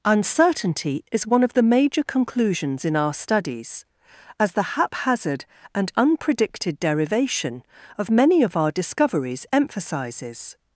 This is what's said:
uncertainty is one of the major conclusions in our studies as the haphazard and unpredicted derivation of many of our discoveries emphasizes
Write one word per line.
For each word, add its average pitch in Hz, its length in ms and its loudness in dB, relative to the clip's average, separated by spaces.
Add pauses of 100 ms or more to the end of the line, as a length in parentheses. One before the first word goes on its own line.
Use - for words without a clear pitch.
uncertainty 208 1080 0
is 220 160 -2
one 247 160 4
of 247 100 -2
the 254 80 2
major 254 400 4
conclusions 208 840 -2
in 156 120 0
our 151 180 2
studies 143 720 -4 (540)
as 208 140 2
the - 220 -2
haphazard 233 720 -2 (300)
and 196 180 -2
unpredicted 240 880 0
derivation 156 840 -2 (380)
of 208 100 -6
many 285 320 4
of 202 160 0
our 156 140 2
discoveries 151 800 -2
emphasizes 135 1040 -4 (180)